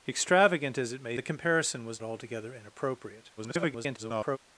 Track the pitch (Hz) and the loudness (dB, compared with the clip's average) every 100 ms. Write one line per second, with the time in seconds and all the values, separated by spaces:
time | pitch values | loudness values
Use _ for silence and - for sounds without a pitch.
0 | - 123 - 185 202 170 139 127 120 131 | -4 -2 6 8 8 6 0 -2 -2 -4
1 | 123 117 - 151 170 165 151 131 113 113 | -4 -4 -4 -2 2 2 2 -4 -8 -8
2 | 113 110 110 117 113 127 104 - 135 127 | -8 -8 -8 -8 -8 -12 -16 -4 -2 -2
3 | 104 107 - - 113 170 170 120 131 123 | -8 -16 -18 -10 -4 0 0 -2 -6 -6
4 | 110 113 107 135 - | -4 -2 -2 -4 -6